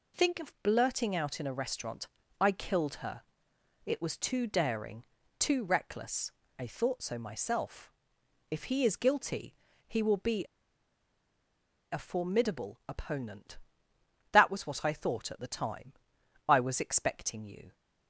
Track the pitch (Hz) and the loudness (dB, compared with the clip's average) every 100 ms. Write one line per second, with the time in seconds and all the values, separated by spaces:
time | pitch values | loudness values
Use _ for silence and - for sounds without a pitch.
0 | _ - 349 349 302 _ 208 226 254 - | _ 2 2 2 -10 _ 4 4 4 2
1 | 214 180 147 - 143 131 131 - 113 113 | -2 0 -2 -2 -4 -2 -4 -6 -8 -8
2 | - _ _ _ 202 196 - 185 151 - | -14 _ _ _ 2 2 0 0 0 -4
3 | 110 117 _ _ _ _ _ _ - - | -8 -8 _ _ _ _ _ _ -6 -4
4 | 160 - - 254 240 180 143 110 110 110 | -4 -4 -2 -2 0 2 2 0 -4 -12
5 | - _ _ _ - 277 180 180 - - | -16 _ _ _ 0 2 2 0 0 -12
6 | 113 - - _ _ - 123 - 254 - | -8 -6 -8 _ _ -12 -10 0 0 0
7 | - 120 113 110 - 233 113 - - _ | -6 -6 -6 -8 -2 -2 -2 -10 -20 _
8 | _ _ _ _ _ 156 - 262 247 - | _ _ _ _ _ -6 -2 2 2 4
9 | 247 285 - - 113 _ _ _ _ 220 | 2 2 -4 -6 -8 _ _ _ _ 0
10 | 214 202 233 214 - _ _ _ _ _ | 2 2 2 -2 -4 _ _ _ _ _
11 | _ _ _ _ _ _ _ _ _ 147 | _ _ _ _ _ _ _ _ _ -8
12 | - 180 175 208 233 139 101 104 - - | -4 -2 2 2 2 0 -8 -8 -10 -8
13 | - 147 117 101 - - - _ _ _ | -4 -4 -4 -10 -14 -16 -16 _ _ _
14 | _ _ _ 208 190 190 - 139 156 151 | _ _ _ 8 8 2 -6 -2 -2 0
15 | - 117 - - 123 - 127 - 139 - | -2 -2 -6 -10 -10 -4 -4 -6 -14 -20
16 | _ _ _ _ - 139 127 127 - - | _ _ _ _ 4 4 4 -4 -2 0
17 | 131 - - 110 107 - 95 _ _ _ | 0 -2 -8 -8 -12 -14 -18 _ _ _